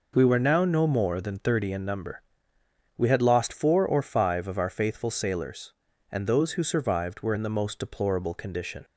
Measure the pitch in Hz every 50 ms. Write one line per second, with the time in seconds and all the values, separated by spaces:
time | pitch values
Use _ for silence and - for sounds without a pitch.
0 | _ _ - 131 131 123 123 123 123 139 151 170 185 185 165 156 160 156 139 120
1 | 101 90 87 92 98 104 98 98 _ 120 120 113 104 98 95 98 95 98 101 98
2 | 87 - - - _ _ _ _ _ _ _ _ _ _ _ _ _ _ _ -
3 | 117 117 135 131 120 120 120 120 117 - - - - 151 165 185 190 - 139 143
4 | 135 - - 117 101 90 87 90 92 98 92 98 90 95 - - 107 87 - -
5 | - 117 - - - 98 92 87 76 67 - - - - _ _ _ _ _ _
6 | _ _ - 98 101 104 113 139 160 160 - - 160 - - 160 127 113 92 85
7 | 87 110 107 - - 110 107 104 110 107 110 107 104 101 - _ - - - -
8 | 104 101 95 92 92 87 85 - - 101 85 90 85 - - 82 - _ _